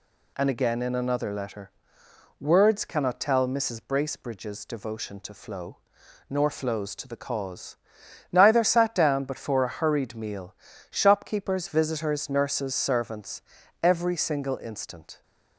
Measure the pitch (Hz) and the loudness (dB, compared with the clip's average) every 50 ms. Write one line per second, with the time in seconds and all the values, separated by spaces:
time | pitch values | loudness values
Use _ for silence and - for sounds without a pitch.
0 | _ _ _ _ _ _ _ - 139 139 127 113 131 117 117 120 123 123 123 123 | _ _ _ _ _ _ _ -2 -2 -2 0 0 0 0 0 0 -2 -2 -2 -2
1 | 123 123 123 117 120 104 104 104 98 101 - 104 98 - _ _ _ _ _ _ | 0 0 0 -2 -2 -4 -2 -4 -4 -6 -8 -14 -16 -16 _ _ _ _ _ _
2 | - - - - - _ _ _ 135 147 165 190 202 214 214 208 - - - 156 | -20 -20 -20 -20 -20 _ _ _ 0 4 6 6 6 6 4 0 -6 -4 -2 0
3 | 139 131 117 _ - - 135 131 131 127 131 139 - - 120 113 _ _ 135 139 | 0 0 -2 _ -2 0 2 2 2 2 0 -2 -4 -4 -6 -10 _ _ 0 0
4 | 151 147 - - _ 123 110 - - 107 104 - - - 120 107 - 110 110 107 | 0 -2 -6 -8 _ -8 -8 -6 -6 -8 -8 -8 -8 -10 -10 -6 -6 -6 -6 -6
5 | - - 101 101 - - 101 - - - 104 92 87 92 123 _ _ _ _ _ | -8 -10 -10 -12 -12 -14 -16 -14 -10 -8 -6 -6 -6 -8 -10 _ _ _ _ _
6 | - - - - _ _ 139 143 147 147 - - 135 123 113 107 101 101 - - | -20 -20 -20 -20 _ _ 0 0 0 0 0 -2 -2 0 0 0 -2 -4 -8 -12
7 | - 123 120 - - - 123 110 101 95 90 92 - - - _ _ _ _ - | -12 -12 -12 -12 -6 -4 -4 -2 -2 -4 -8 -10 -14 -18 -18 _ _ _ _ -20
8 | - - - - _ _ - 180 196 214 214 233 220 - - 240 226 214 - 190 | -20 -20 -20 -20 _ _ 6 8 8 8 8 6 2 4 4 2 2 2 2 2
9 | 165 147 135 139 135 127 131 - - - 139 131 131 120 - - 160 156 151 147 | 4 4 4 0 -2 -4 -8 -8 -2 0 2 2 2 0 -2 -2 0 2 2 0
10 | 135 113 117 113 113 107 104 98 92 92 _ _ - - - - - _ - - | -2 -2 -6 -6 -6 -4 -4 -6 -8 -10 _ _ -20 -20 -20 -20 -20 _ -6 4
11 | - 196 202 202 - - 220 202 - - 190 190 165 - - 156 160 156 160 151 | 6 6 6 4 2 -4 -4 -4 -2 -2 -2 -2 -4 0 2 2 2 2 0 -2
12 | 160 151 151 143 - - 139 139 143 135 - - 139 135 127 - - - 127 120 | -2 -2 -2 -2 -2 0 2 2 2 2 -2 -4 -4 -4 -2 -2 0 2 0 0
13 | 117 - 113 107 104 - - - _ _ - - - _ _ _ - 175 180 165 | 0 -2 -8 -10 -10 -12 -14 -16 _ _ -20 -20 -20 _ _ _ 2 2 2 4
14 | 175 180 175 - - - 151 143 135 135 131 - - 117 110 - - - - 82 | 0 -2 -2 -2 -2 -2 -2 -2 -2 -2 -4 -4 -6 -10 -8 -10 -12 -12 -14 -16
15 | 78 - - - _ _ _ _ _ _ _ | -16 -18 -20 -20 _ _ _ _ _ _ _